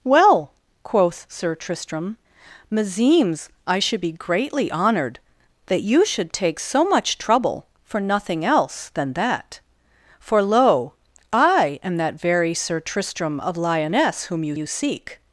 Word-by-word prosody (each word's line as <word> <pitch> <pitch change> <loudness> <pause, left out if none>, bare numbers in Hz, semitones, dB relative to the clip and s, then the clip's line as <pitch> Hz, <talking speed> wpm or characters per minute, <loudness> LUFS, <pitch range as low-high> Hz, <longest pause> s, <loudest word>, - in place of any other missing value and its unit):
"Well," 315 +10 +6 0.3
quoth 180 -6 +1
Sir 170 -3 -4
Tristram, 170 +4 -7 0.5
"meseems 215 - +2 0.2
I 180 - +2
should 200 +3 0
be 170 -2 -4
greatly 250 - -2
honored 220 +4 0 0.5
that 185 -2 0
you 285 - +4
should 200 - -3
take 165 -4 -1
so 300 +5 +1
much 375 - +2
trouble - - +1 0.2
for 215 - -4
nothing 195 -4 -2
else - - +1
than 135 -2 -3
that; - - -3 0.6
for 215 -2 +2
lo! 225 +6 +4 0.4
I 315 - +4
am 180 -3 -3
that 160 -2 -1
very 175 0 +1
Sir 165 -1 -2
Tristram 160 -5 -4
of 185 -2 -4
Lyonesse 170 - 0
whom 170 -4 -5
you 150 -1 -5
you 155 0 -6
seek." 290 - -5
185 Hz, 140 wpm, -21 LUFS, 165-230 Hz, 0.6 s, Well